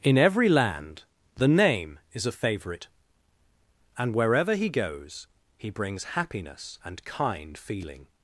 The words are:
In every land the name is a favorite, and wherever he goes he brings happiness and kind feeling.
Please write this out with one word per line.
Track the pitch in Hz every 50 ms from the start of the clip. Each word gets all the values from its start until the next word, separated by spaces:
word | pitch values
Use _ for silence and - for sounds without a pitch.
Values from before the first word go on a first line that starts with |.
| -
In | 139 131
every | 131 151 196 190 233 247 214
land | 165 143 123 104 82 73 73 78 76 - - _ _ _ _ _ _
the | - 127
name | 139 156 180 214 180 123 95 82 78 73 - _ _ -
is | 117 104
a | 120
favorite, | - - - 117 107 92 - 90 87 85 - _ _ _ _ _ _ _ _ _ _ _ _ _ _ _ _ _ _ _ _ _ _
and | - 123 123 107
wherever | 113 117 113 117 139 175 208 220
he | 196 220 208
goes | - 135 101 85 73 71 71 73 - - - _ _ _ _ _ _
he | _ - 110
brings | 98 - 104 98 98 92 - - -
happiness | 175 170 - - 104 87 73 69 - - - - - -
and | 87 87 - _
kind | - - - 147 123 98 78 76 78 76
feeling. | - - - 107 98 90 76 69 67 69 _ _ _